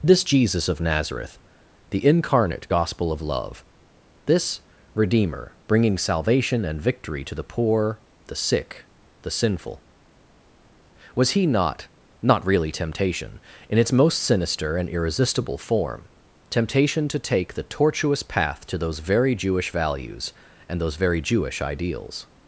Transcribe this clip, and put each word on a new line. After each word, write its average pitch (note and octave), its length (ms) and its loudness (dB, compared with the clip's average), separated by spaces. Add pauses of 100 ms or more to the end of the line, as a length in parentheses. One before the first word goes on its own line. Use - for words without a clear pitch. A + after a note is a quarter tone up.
This F3+ 200 6
Jesus A2 440 2
of D#2+ 140 0
Nazareth, D2+ 560 -2 (540)
the G2 120 -2
incarnate C3 640 2
gospel E2+ 420 0
of D#2 100 -4
love, C2 440 -6 (600)
this - 340 0 (340)
"Redeemer" F#2+ 640 0 (100)
bringing A2 300 4
salvation A2+ 680 0
and D#2 180 -4
victory D#2 440 -4
to - 100 -10
the D2 80 -6
poor, A2 560 0 (280)
the - 80 -12
sick, - 500 -4 (380)
the - 80 -8
sinful, - 520 -4 (1300)
was B2+ 140 2
he G3 140 2
not G2 440 0 (320)
not A2 260 2
really F2 240 2
temptation E2 680 -4 (280)
in A2 80 2
its A#2 140 4
most C3+ 300 4
sinister E2+ 560 0
and F2+ 120 -2
irresistible E2 680 -2
form, E2+ 500 -4 (420)
temptation C#3+ 600 0
to - 100 -4
take - 360 -2
the - 80 -6
tortuous C#3+ 600 0
path D#2 440 -4
to F#2 100 -6
those D#2+ 240 -4
very A2+ 340 2
Jewish F#2 340 -2
values C#2 600 -4 (380)
and F2 120 -4
those D#2+ 140 -2
very F2 260 0
Jewish D#2+ 400 -2
ideals? C#2+ 680 -6 (180)